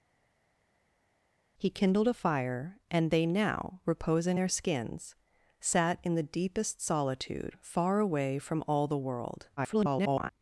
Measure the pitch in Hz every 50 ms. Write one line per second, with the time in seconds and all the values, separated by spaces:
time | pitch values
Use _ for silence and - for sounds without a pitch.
0 | _ _ _ _ _ _ _ _ _ _ _ _ _ _ _ _ _ _ _ _
1 | _ _ _ _ _ _ _ _ _ _ _ _ - 185 - - 202 185 190 208
2 | 214 247 240 - - 175 156 135 123 127 123 123 135 175 196 - _ _ - 170
3 | 165 156 170 165 165 165 170 202 214 175 - - - - - - _ 165 165 -
4 | - 165 160 165 170 180 180 185 185 185 - - - - 151 127 110 - - -
5 | - - - _ _ _ _ _ _ _ _ _ - - - 185 165 170 180 -
6 | - 180 170 165 151 147 - 165 180 190 - 220 220 - - - - - 170 151
7 | 139 131 131 - - - - - - - - - - - - 175 170 185 196 208
8 | 214 196 156 143 139 135 135 143 - - 165 160 - - 151 147 147 147 151 143
9 | 131 131 127 120 117 - - - - - _ - 131 - - 214 208 147 139 131
10 | 196 139 139 131 - - _ _